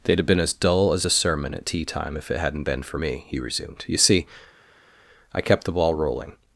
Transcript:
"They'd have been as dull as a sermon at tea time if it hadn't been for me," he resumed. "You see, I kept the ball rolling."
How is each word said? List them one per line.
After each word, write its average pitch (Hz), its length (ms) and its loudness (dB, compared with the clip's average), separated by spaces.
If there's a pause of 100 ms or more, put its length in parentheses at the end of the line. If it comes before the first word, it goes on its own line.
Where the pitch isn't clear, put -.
"They'd 87 160 4
have 87 60 0
been 87 140 4
as 82 140 -2
dull 92 400 2
as 90 120 -2
a 90 60 -2
sermon 73 440 0
at - 120 -10
tea 82 180 -4
time 76 320 -6
if - 160 -8
it 60 80 -2
hadn't 76 240 -2
been 67 200 -2
for - 160 -8
me," 71 320 -4
he 67 100 -4
resumed. - 480 -8
"You 80 120 -2
see, 92 280 4 (1040)
I - 80 -2
kept - 240 2
the - 80 -2
ball 82 220 2
rolling." 76 400 -2 (220)